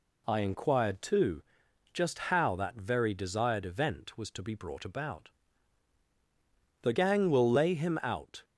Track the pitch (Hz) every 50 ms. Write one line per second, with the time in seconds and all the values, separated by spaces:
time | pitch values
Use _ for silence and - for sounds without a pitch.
0 | _ _ _ _ _ - 110 110 104 98 95 - - 156 139 127 113 104 98 -
1 | - - 208 202 175 104 82 71 - _ _ _ _ _ _ _ _ _ _ -
2 | 175 165 - - - - 185 175 160 123 92 87 98 90 - - 98 98 123 123
3 | 120 110 101 92 98 92 95 110 117 123 113 101 92 92 87 104 147 151 87 71
4 | - - - - 107 - _ 110 92 107 110 104 - 76 69 - - 101 90 131
5 | 151 147 101 78 _ - _ _ _ _ _ _ _ _ _ _ _ _ _ _
6 | _ _ _ _ _ _ _ _ _ _ _ _ _ _ _ _ - 123 117 185
7 | 185 190 202 208 196 185 143 127 120 120 120 139 156 175 185 143 160 180 165 151
8 | - 123 107 80 67 _ - - - _ _